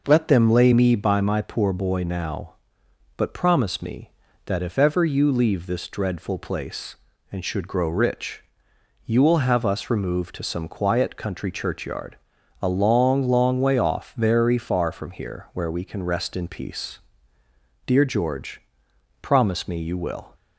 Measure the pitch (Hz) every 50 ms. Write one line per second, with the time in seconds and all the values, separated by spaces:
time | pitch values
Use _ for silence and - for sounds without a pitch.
0 | _ - 147 165 - - 147 120 117 113 113 120 123 123 120 120 123 123 120 107
1 | 104 107 101 101 98 101 104 107 104 - - 117 104 98 92 92 98 92 92 92
2 | 90 85 87 87 85 80 76 78 82 82 _ _ _ _ _ _ _ _ _ _
3 | _ _ _ - 110 - - - - 180 180 147 113 92 - - - - 67 64
4 | - _ _ _ _ _ _ _ _ - 98 87 90 85 - - 139 151 151 180
5 | 170 160 139 139 147 147 135 123 123 110 98 87 87 90 90 85 - - - -
6 | 98 95 90 82 - - 95 82 - - 95 78 69 67 - - - - - _
7 | _ _ _ _ _ _ - 95 92 - - 104 87 - - 92 87 80 82 95
8 | 117 110 - _ - - - - _ _ _ _ _ _ _ _ _ _ _ _
9 | _ - 113 123 139 156 170 160 127 127 123 120 113 104 98 - - - 120 107
10 | 98 90 87 90 90 - - - - - - 85 82 78 - - 104 98 110 123
11 | 127 - - - - 107 92 - - 95 - - - 92 82 - - - - 50
12 | 50 - - _ _ _ _ _ _ _ _ _ - 92 92 95 98 107 117 120
13 | 127 131 135 139 131 123 123 123 123 127 127 127 131 135 135 123 90 82 82 -
14 | - - - 120 113 110 113 117 117 120 123 120 - - 107 90 87 82 - -
15 | - 90 92 - 64 57 55 - - - _ 95 85 82 82 87 92 - - 101
16 | 90 87 87 87 - - - 92 87 82 - - 65 - - - - - - -
17 | _ _ _ _ _ _ _ _ _ _ _ _ _ _ _ _ _ - 127 135
18 | 143 131 - 107 85 80 71 69 - - - - _ _ _ _ _ _ _ _
19 | _ _ _ _ - - 143 131 120 101 90 - - - 87 82 80 82 90 90
20 | 87 73 - - - - - _ _ _ _